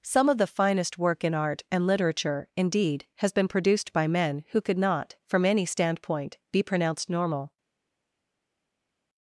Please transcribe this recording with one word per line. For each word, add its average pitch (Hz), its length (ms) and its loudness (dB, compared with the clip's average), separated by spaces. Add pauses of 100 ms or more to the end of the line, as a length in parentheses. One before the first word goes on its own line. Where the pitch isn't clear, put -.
Some 269 260 4
of 269 100 2
the 196 80 4
finest 196 500 0
work 175 260 0
in 165 120 0
art 151 340 -2
and 180 160 0
literature, 165 640 0 (100)
indeed, 180 480 0 (120)
has 202 140 0
been 190 160 0
produced 196 460 0
by 156 140 0
men 156 420 -2
who 214 120 0
could 185 160 -2
not, 185 380 -2 (120)
from 185 180 0
any 202 200 2
standpoint, 165 720 -4 (140)
be 196 120 2
pronounced 165 460 -2
normal. 165 420 -4 (1800)